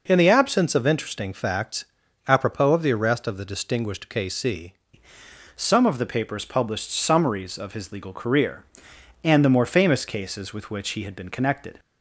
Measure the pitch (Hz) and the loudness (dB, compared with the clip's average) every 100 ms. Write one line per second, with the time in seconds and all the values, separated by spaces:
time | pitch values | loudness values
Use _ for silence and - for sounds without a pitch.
0 | - 185 175 240 269 - 165 139 123 156 | 4 6 6 6 4 0 0 2 2 0
1 | - - 98 92 107 92 110 - - _ | -4 -8 -8 -4 -4 -4 -4 -10 -12 _
2 | _ _ - 131 120 - 139 165 156 110 | _ _ 2 2 2 2 2 4 2 0
3 | 110 117 - 95 95 98 - 120 110 95 | 0 0 -4 -8 -10 -10 -4 -4 -4 -8
4 | - 113 92 - 131 87 87 _ _ _ | -6 -6 -4 -4 -4 -6 -12 _ _ _
5 | _ - - - - - - 226 247 127 | _ -20 -20 -20 -20 -10 2 4 4 2
6 | 123 117 107 104 - 131 113 107 - - | -2 -2 -4 -8 -4 -2 -2 -6 -8 -6
7 | - 160 156 101 92 - 98 113 95 101 | 2 2 2 -2 -8 -12 -10 -10 -10 -12
8 | 95 92 117 143 104 64 _ - - - | -12 -8 0 2 0 -4 _ -20 -20 -20
9 | - _ 165 151 143 127 117 175 190 127 | -20 _ 4 6 6 4 4 2 2 2
10 | - 107 95 - 95 107 - 104 - 110 | -2 -8 -8 -10 -10 -12 -10 -8 -6 -8
11 | 104 95 90 - 135 139 - - _ _ | -10 -12 -12 -4 -2 -2 -8 -20 _ _